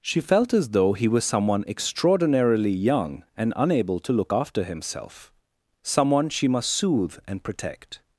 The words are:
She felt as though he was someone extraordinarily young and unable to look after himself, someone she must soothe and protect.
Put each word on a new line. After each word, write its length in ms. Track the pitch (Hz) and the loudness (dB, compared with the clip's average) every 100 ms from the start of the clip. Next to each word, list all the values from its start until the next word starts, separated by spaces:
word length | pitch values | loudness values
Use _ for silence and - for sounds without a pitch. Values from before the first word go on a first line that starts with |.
She 180 | - 165 | -2 -4
felt 340 | - 196 240 | 2 2 4
as 160 | 220 131 | 0 2
though 240 | 104 95 | 2 2
he 140 | 98 113 | 2 2
was 160 | 117 | 2
someone 400 | - 104 104 101 - | 0 0 0 0 -4
extraordinarily 1040 | 110 - - 170 190 165 135 120 110 104 | -6 -6 0 2 2 2 2 2 2 0
young 520 | 92 104 139 80 71 _ - | 0 0 0 -2 -8 _ -4
and 160 | 113 | -4
unable 440 | - 156 147 95 90 | 0 0 0 0 -4
to 120 | - | -2
look 220 | 117 92 | -2 0
after 320 | 107 147 - | -2 -2 -4
himself, 680 | 92 82 - - - - - _ _ _ _ _ | -6 -8 -10 -12 -14 -18 -20 _ _ _ _ _
someone 480 | - - 139 143 151 | -2 2 4 2 0
she 180 | - 135 | 0 0
must 220 | 127 - | 0 -2
soothe 480 | - 202 131 87 - - | -2 0 0 0 -6 -10
and 160 | 98 | -8
protect. 560 | - 101 85 - - - _ | -8 -8 -8 -10 -18 -20 _